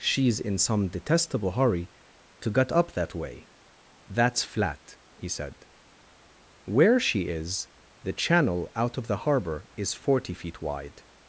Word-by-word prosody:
"She's 125 -5 +3
in 100 -2 -3
some 100 0 +3
detestable 155 - 0
hurry 105 -6 +1 0.5
to 115 - -3
get 130 +4 +2
up 170 0 +3
that 90 -2 -3
way, - - -9 0.6
that's 120 +1 +2
flat," - - -4 0.2
he - - -10
said; - - -7 1.0
"where 205 - +6
she 100 - +1
is, 85 +3 -3 0.3
the - - -4
channel 135 - +2
out 120 +2 -1
of 130 - -4
the 105 -4 -1
harbor 95 - -1
is - - -1
forty 130 -9 0
feet 85 -1 -10
wide." 70 0 -7
110 Hz, 145 wpm, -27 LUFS, 90-130 Hz, 1.0 s, where